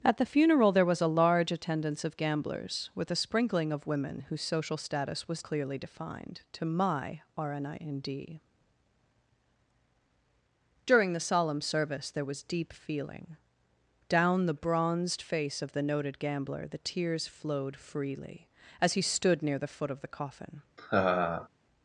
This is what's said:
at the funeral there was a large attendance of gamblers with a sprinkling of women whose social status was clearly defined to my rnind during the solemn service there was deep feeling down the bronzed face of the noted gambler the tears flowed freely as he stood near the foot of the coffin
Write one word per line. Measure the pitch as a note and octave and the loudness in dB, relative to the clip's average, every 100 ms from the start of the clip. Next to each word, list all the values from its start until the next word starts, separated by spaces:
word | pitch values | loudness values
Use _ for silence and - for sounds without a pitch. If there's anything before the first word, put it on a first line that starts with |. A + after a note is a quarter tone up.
at | - - | 2 2
the | |
funeral | B3 C#4+ D#4+ D#4 G#3+ | 2 6 6 8 6
there | F#3+ | 6
was | F3+ E3+ | 4 4
a | E3 | 2
large | E3 E3+ F3 E3+ | 6 6 6 2
attendance | E3+ - D#3 D#3 D3 | -2 -2 0 0 -2
of | D#3+ - | -6 -2
gamblers | D#3 D3+ - - - - - | 0 0 -2 -6 -6 -8 -8
with | - E3+ | -6 -4
a | |
sprinkling | F3 - A3 A#3+ F3+ D#3 | -2 0 0 2 0 0
of | D3 | -2
women | D3+ D3 C3+ - C3+ | -2 -2 -2 -8 -8
whose | D#3 | -8
social | - D#3+ D#3 D#3 | -2 -2 -2 -6
status | - D3 C#3 D3+ - | -4 -4 -4 -6 -8
was | E3 | -8
clearly | - D3+ C3+ C#3 | -4 -4 -2 -6
defined | E3+ - D#3+ D#3 - - _ | -8 -10 -10 -10 -12 -16 _
to | - | -6
my | E3 E3 F#3+ D3 - D#3 _ - | -2 0 2 0 -4 -10 _ -6
rnind | D3+ C#3+ C#3+ E3 D#3+ C#3 C#3 C#3 - D#3+ _ _ _ _ _ _ _ _ _ _ _ _ _ _ _ _ _ _ _ _ _ _ _ _ - | -6 -4 -6 -8 -8 -6 -6 -8 -10 -16 _ _ _ _ _ _ _ _ _ _ _ _ _ _ _ _ _ _ _ _ _ _ _ _ 6
during | B3 F#3+ | 6 6
the | E3+ | 0
solemn | - F3+ E3 D3 | 0 2 2 -2
service | - D#3 D3+ C3+ - | -2 -2 0 -4 -6
there | D3+ | -6
was | C#3 C#3+ | -4 -6
deep | - E3+ D#3+ | -4 -4 -4
feeling | - - D3+ C#3 - - D#3 _ _ _ _ _ _ _ | -10 -6 -6 -6 -10 -16 -20 _ _ _ _ _ _ _
down | E3+ F3 F#3 F3 | 4 6 4 2
the | |
bronzed | D3+ E3 E3 E3 E3+ F3 - | 0 0 2 2 0 -2 -4
face | - E3 C#3+ - | -4 -2 -2 -4
of | C#3+ | -4
the | D3 | -2
noted | C#3+ D3 C#3+ C3+ | 0 0 -2 -4
gambler | D3 C#3+ C#3 C#3 C#3+ | -4 -2 -4 -6 -8
the | E3 | -8
tears | - F#3 E3+ D#3+ - | -6 -2 0 -2 -4
flowed | - D3+ C#3+ C3+ C3+ | -8 -2 -2 -2 -8
freely | - D3+ C#3 C3+ - - _ _ - - | -8 -4 -4 -6 -10 -16 _ _ -20 0
as | F3 | 2
he | G3 | 2
stood | E3+ - F#3+ D#3+ | 0 2 4 4
near | D3+ C#3 | 2 -2
the | C#3+ | -4
foot | - D3 | -6 -6
of | C#3 | -6
the | - | -10
coffin | - C#3+ - - D3 _ - - G2+ F#2 F2+ E2+ E2+ - _ _ _ | -8 -10 -10 -16 -16 _ -20 0 2 4 2 0 -4 -8 _ _ _